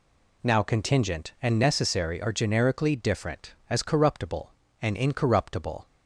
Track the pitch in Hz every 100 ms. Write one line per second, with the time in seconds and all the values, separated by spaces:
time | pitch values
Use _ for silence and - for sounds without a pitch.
0 | _ _ _ _ 123 110 101 113 - 139
1 | 98 82 - _ 120 113 135 - 123 98
2 | 82 85 113 107 107 110 127 - 151 139
3 | 110 92 87 71 - - _ 120 - 156
4 | 147 - 92 82 - _ _ _ 113 104
5 | 135 - 139 104 - 90 80 - - _